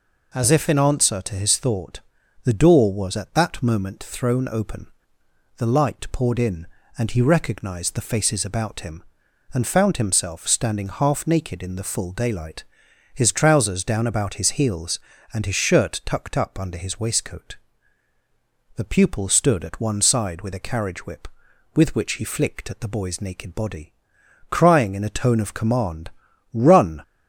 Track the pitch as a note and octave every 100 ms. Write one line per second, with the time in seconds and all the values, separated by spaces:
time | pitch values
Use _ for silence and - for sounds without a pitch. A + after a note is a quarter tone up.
0 | _ _ _ B2+ A#2+ D#3+ - C#3+ C#3+ D3
1 | - G2 - G2 G#2 - C3 G2 E2 -
2 | _ _ _ - - G#2 E3 E3 G#2+ G2
3 | F#2 G#2+ F#2+ D#3 E3+ - B2 A2 F#2+ -
4 | - - B2 B2+ C3 A2+ G#2 - - _
5 | _ _ _ _ _ - A#2 C3+ C3+ -
6 | - - B2 A#2 A#2 E2+ E2+ - _ -
7 | A2+ B2 B2 E3 - G#2+ G2+ F2+ - -
8 | - A2+ - G2+ G2 A2+ G#2+ - E2+ E2
9 | - _ _ _ _ B2+ A#2 F#3 G3+ -
10 | G#2 - F2+ E2 - - A#2 G#2 G2 -
11 | C#3+ D3 - E3 D#3+ G#2+ F#2 F#2 F#2+ -
12 | F2+ F#2+ A#2+ G2 D#2+ - - _ _ _
13 | _ - B2 - D#3 D3+ A2+ F#2+ - A2
14 | A#2+ A2 G2+ - G2 - C3+ E2+ E2 -
15 | - - _ A2 G#2 F#2 - E3+ F#2+ -
16 | - D3 - - A2+ - F#2+ F2 F#2 -
17 | A2+ - - - _ - _ _ _ _
18 | _ _ _ _ _ _ _ - A2 -
19 | G3 - F#2+ - C#3+ F#2 E2 - A2+ G#2
20 | - B2+ G2+ E2+ G2+ F#2 - A#2+ G2+ F2+
21 | - E2 - - _ _ _ C#3+ D#3+ A#2+
22 | - - A2 - C#3 - - G2 G#2 G#2+
23 | F#2 F2 G2 F#2 F2+ - G#2+ F2 D2+ _
24 | _ _ _ _ - - E3+ D#3+ G#2+ G2
25 | G#2+ - B2+ A#2 G#2 - A2+ B2 G2+ D#2+
26 | E2 - _ _ _ A2+ C3 F#3 F#2+ D2+
27 | - _